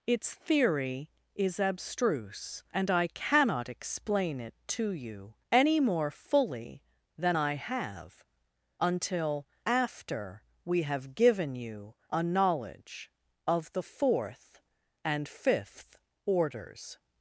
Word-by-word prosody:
"Its 240 -2 +1
theory 150 - +1 0.2
is 190 -2 -1
abstruse, 180 - -1
and 190 +1 0
I 175 -2 +4
cannot 230 - +3
explain 170 - -2
it 115 -1 -11
to 220 -3 -1
you 110 - -9 0.2
any 295 +6 +7
more 170 - +2
fully 150 - -1 0.3
than 175 +1 +2
I 145 -2 +1
have, 140 - -6 0.5
until 170 -5 0 0.2
after 115 - -1 0.2
we 175 -1 +1
have 135 -3 -4
given 195 - +5
you 110 -3 -10 0.2
a 165 - +1
knowledge 170 - 0 0.4
of 165 -1 +1
the 185 - -2
fourth 275 +6 -2 0.4
and 150 -2 -1
fifth - - -2 0.3
orders. 155 - -2
170 Hz, 110 wpm, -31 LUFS, 130-200 Hz, 0.5 s, any